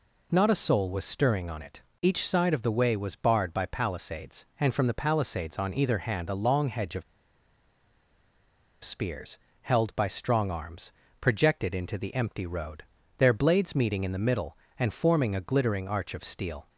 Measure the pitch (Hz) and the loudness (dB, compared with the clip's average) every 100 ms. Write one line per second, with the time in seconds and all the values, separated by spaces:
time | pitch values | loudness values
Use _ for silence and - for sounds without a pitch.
0 | _ _ _ 175 214 202 - 117 95 95 | _ _ _ 2 4 2 4 2 2 -2
1 | - - 135 101 87 78 73 - _ _ | -4 2 2 2 -2 -8 -10 -18 _ _
2 | 180 180 - 180 175 147 113 110 123 107 | 0 2 0 2 2 2 2 2 2 2
3 | 98 - 113 113 90 95 90 - 117 87 | -2 0 2 4 2 -2 -2 -2 -2 -2
4 | - - - - - _ 139 - 127 - | -6 -8 -10 -16 -20 _ 0 2 0 0
5 | 151 156 139 98 80 - 98 92 127 104 | 0 0 0 -2 -4 -4 -4 -2 0 0
6 | 117 98 85 98 110 143 143 117 95 92 | -2 -4 -4 -2 0 2 0 -4 -6 -6
7 | - _ _ _ _ _ _ _ _ _ | -10 _ _ _ _ _ _ _ _ _
8 | _ _ _ _ _ _ _ _ - - | _ _ _ _ _ _ _ _ -10 -6
9 | 95 71 - - _ _ - 123 110 - | -6 -6 -12 -14 _ _ 0 2 2 -2
10 | 101 - - 117 101 82 78 80 - _ | -2 -2 0 0 0 -4 -8 -14 -16 _
11 | _ _ 131 107 156 - 92 92 90 98 | _ _ 0 4 2 2 -4 -4 -4 -6
12 | 95 131 113 - 87 87 76 80 - _ | -4 -4 -4 -4 -4 -4 -6 -12 -20 _
13 | _ - 127 107 147 185 185 143 117 98 | _ 4 4 6 2 2 0 0 0 0
14 | 95 95 113 123 76 _ _ - 120 - | -2 0 0 0 -4 _ _ -4 -2 2
15 | 165 165 120 98 92 135 123 98 95 104 | 2 4 2 -2 0 0 2 0 -2 -4
16 | - 85 - - 92 73 - | -4 -8 -8 -6 -6 -6 -14